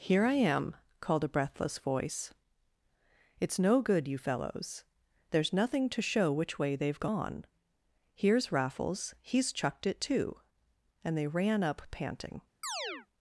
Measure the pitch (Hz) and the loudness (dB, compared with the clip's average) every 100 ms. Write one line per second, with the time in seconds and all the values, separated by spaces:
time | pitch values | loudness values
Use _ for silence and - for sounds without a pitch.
0 | - 185 233 277 196 143 147 - _ _ | 4 4 4 4 4 2 -2 -8 _ _
1 | - 156 151 147 139 - - - - 135 | 0 2 2 0 0 -2 -6 -4 -2 -2
2 | - - - _ _ _ _ _ _ _ | -2 -6 -10 _ _ _ _ _ _ _
3 | _ _ _ _ 175 - 190 262 233 185 | _ _ _ _ -4 2 4 4 4 2
4 | 139 135 - 123 - - - - _ _ | 0 -4 -2 -2 -4 -6 -10 -12 _ _
5 | _ _ _ 160 160 185 233 285 262 - | _ _ _ 0 2 2 2 2 0 -2
6 | - 226 170 143 165 - 143 139 143 147 | 0 2 2 2 -2 -2 -2 0 -2 -2
7 | - 208 - - - _ _ _ _ _ | -2 -2 -4 -8 -14 _ _ _ _ _
8 | _ - 196 220 - 147 131 - - 190 | _ 0 4 4 2 0 0 -2 -4 -4
9 | - - - 247 262 - 143 - 196 - | -8 -12 -2 0 0 -2 -2 -2 -4 -4
10 | - 254 - - _ _ _ _ _ _ | -2 0 0 -6 _ _ _ _ _ _
11 | 165 160 147 170 202 214 165 143 - - | -2 0 0 0 2 2 0 -2 -8 -6
12 | 143 - - - _ _ - 740 523 622 | -6 -6 -10 -12 _ _ -10 -8 -8 -10
13 | - _ | -14 _